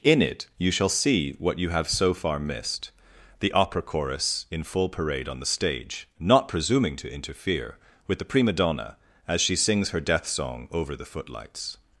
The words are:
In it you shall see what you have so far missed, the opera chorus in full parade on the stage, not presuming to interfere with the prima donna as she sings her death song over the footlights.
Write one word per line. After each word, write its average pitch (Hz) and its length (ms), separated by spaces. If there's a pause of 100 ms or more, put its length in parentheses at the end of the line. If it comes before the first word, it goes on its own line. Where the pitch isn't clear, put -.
In 151 160
it 71 280 (100)
you 90 140
shall 95 180
see 85 480
what 82 220
you 87 100
have 82 180
so 92 280
far 76 240
missed, 73 500 (500)
the 101 120
opera 92 320
chorus - 680
in 80 140
full 92 260
parade 69 400
on 65 100
the 67 60
stage, - 640 (120)
not 110 280
presuming 90 480
to - 180
interfere 71 640 (300)
with 95 100
the - 80
prima 120 280
donna 78 440 (300)
as 85 140
she 95 140
sings 101 340
her 85 120
death 80 240
song 62 460
over 76 240
the 69 100
footlights. - 720 (240)